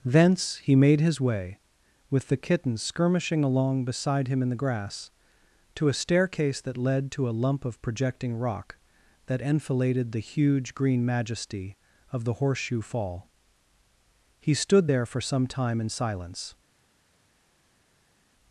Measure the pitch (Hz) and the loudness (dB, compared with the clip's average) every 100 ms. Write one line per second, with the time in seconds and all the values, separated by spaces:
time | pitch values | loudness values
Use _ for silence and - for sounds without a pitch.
0 | 127 147 175 185 - - - 135 139 151 | 4 6 6 4 -2 -6 4 6 8 6
1 | 165 139 127 107 90 98 _ _ _ _ | 2 0 -2 -2 -6 -12 _ _ _ _
2 | _ 135 - 135 - 175 131 110 - - | _ -2 0 -4 0 0 0 -4 -6 0
3 | 175 180 - 160 139 131 131 135 123 120 | 2 2 0 0 2 2 2 0 -2 -4
4 | 151 139 127 135 127 117 135 113 101 - | -2 -2 0 0 0 -2 -2 -4 -6 -12
5 | - _ _ _ _ _ _ - 147 - | -16 _ _ _ _ _ _ 0 0 0
6 | - 175 185 - 143 131 - 123 127 135 | 0 2 2 0 -2 -2 -8 -2 0 0
7 | 135 - 123 113 131 139 127 - - 113 | -2 -4 -2 0 0 0 -4 -6 -8 -2
8 | 131 - 127 117 123 95 - - _ _ | -2 -2 -6 -4 -4 -6 -10 -20 _ _
9 | _ _ - 131 139 151 - 131 127 127 | _ _ -6 -4 0 0 0 0 2 0
10 | 120 110 - - 143 139 127 - 135 127 | -2 -6 -4 0 2 2 -2 -2 0 2
11 | 120 120 113 113 - 104 95 - _ _ | 2 0 -2 -8 -8 -10 -10 -14 _ _
12 | _ 127 117 117 139 127 - 120 - 120 | _ -4 -4 0 0 -2 -2 -4 -4 -6
13 | 98 90 - _ _ _ _ _ _ _ | -6 -8 -14 _ _ _ _ _ _ _
14 | _ _ _ _ - 143 - 196 160 127 | _ _ _ _ -2 0 4 4 6 0
15 | 120 127 - 135 127 - 123 113 110 - | 0 -6 -2 -2 -2 -2 -2 -2 -4 -4
16 | 120 98 87 95 - - _ _ _ _ | -4 -4 -10 -12 -14 -18 _ _ _ _
17 | _ _ _ _ _ _ _ _ _ _ | _ _ _ _ _ _ _ _ _ _
18 | _ _ _ _ _ | _ _ _ _ _